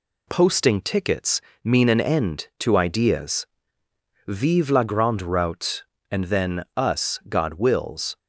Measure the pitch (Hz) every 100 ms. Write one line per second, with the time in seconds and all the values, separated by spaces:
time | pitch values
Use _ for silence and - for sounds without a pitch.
0 | _ _ _ - 185 - 131 101 - 208
1 | - 78 - - _ _ 110 123 120 113
2 | - 156 101 76 - _ - 98 90 107
3 | 117 76 73 - - _ _ _ _ _
4 | _ _ - 98 139 175 139 135 117 107
5 | 117 107 87 90 85 - - - - _
6 | _ 98 90 98 92 90 - - 127 80
7 | - - 98 101 80 82 123 101 76 80
8 | - -